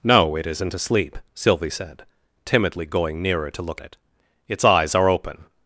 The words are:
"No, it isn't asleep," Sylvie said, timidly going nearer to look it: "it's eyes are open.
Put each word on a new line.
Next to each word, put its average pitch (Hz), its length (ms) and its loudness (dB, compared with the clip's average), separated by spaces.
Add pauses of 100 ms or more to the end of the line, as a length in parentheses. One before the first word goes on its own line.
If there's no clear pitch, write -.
"No, 95 320 4
it 78 100 -6
isn't 85 280 -6
asleep," 95 440 -4 (160)
Sylvie 85 360 0
said, 80 340 -12 (420)
timidly 90 400 0
going 82 360 -2
nearer 87 300 -2
to - 100 -12
look 82 200 -10
it: - 160 -20 (500)
"it's 107 180 -4
eyes 85 300 4
are 95 140 4
open. 82 360 -4 (200)